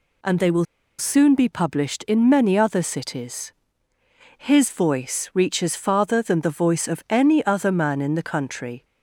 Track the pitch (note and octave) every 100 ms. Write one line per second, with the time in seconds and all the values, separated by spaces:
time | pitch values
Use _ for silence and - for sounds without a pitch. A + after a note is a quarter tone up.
0 | _ _ F#3+ F3+ F3+ E3+ E3+ _ _ -
1 | - C#4 C#4+ C4+ B3 - E3 C#3+ C#3+ -
2 | - A3 A#3 C#4+ A3 F#3+ A3 F#3 E3 D3
3 | - C3 A#2+ - - _ _ _ _ _
4 | _ _ - _ - C#4+ B3+ - E3+ C3
5 | B2+ - - F#3 F#3 - E3+ - - G3
6 | G#3 A#3 A3+ E3+ D#3+ C#3+ E3+ E3 - E3
7 | - A3+ C#4 D#4 G3+ G3 G3+ F#3 D3+ C#3
8 | C#3+ D#3+ - D#3 C3 - B2 A#2+ _ _